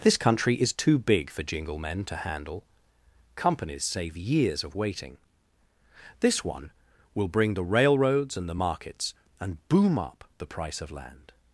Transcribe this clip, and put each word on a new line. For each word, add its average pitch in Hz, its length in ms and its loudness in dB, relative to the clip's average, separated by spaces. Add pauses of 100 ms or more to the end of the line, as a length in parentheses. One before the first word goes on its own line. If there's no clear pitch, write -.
This - 160 6
country 120 380 2
is 123 180 0
too 156 240 4
big 101 320 2
for - 140 -8
jingle 78 340 -8
men 80 280 -6
to 87 100 -10
handle; 78 480 -8 (720)
companies 87 480 -2
save 85 340 -6
years 101 460 0
of 76 100 -12
waiting. 95 440 -6 (1040)
This 233 220 2
one 71 280 -8 (420)
will 101 140 0
bring 107 260 2
the 92 180 -2
railroads 135 640 4
and 90 140 -6
the 87 120 -4
markets, - 540 -4 (280)
and 95 260 -8
boom 180 320 4
up - 240 -8 (140)
the - 80 -10
price - 340 -8
of 80 100 -10
land. 67 440 -16 (200)